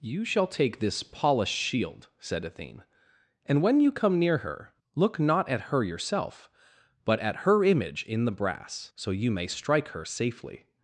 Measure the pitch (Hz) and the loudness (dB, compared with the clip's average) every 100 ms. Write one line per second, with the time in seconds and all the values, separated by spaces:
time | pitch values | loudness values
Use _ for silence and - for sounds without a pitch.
0 | 110 165 226 220 185 - 135 - 104 - | -6 -6 0 0 0 2 0 2 -2 -2
1 | - - 151 131 101 - - 127 85 - | -10 0 2 2 0 -2 -2 -2 -2 -6
2 | - _ - 85 - - 69 57 _ _ | -20 _ -6 -6 -6 -12 -16 -16 _ _
3 | _ _ _ _ - 143 190 285 285 - | _ _ _ _ 0 2 4 4 4 2
4 | 208 175 170 156 87 73 - _ _ - | 2 2 2 0 -2 -10 -14 _ _ 0
5 | 208 - 151 170 185 120 - 139 101 85 | 0 2 2 2 0 -4 0 0 0 -4
6 | - 196 - - - _ _ _ _ _ | -4 -4 -4 -10 -20 _ _ _ _ _
7 | - 110 107 - 185 208 190 170 82 71 | 0 0 0 0 2 4 6 4 2 -6
8 | - 110 120 98 98 - - - - - | -4 0 0 0 -2 -4 -10 -14 -14 -8
9 | - 98 120 95 90 - - 151 151 82 | -4 0 0 0 -4 -6 0 0 0 -12
10 | 80 - 120 - - 135 _ _ | -10 -4 -4 -4 -14 -16 _ _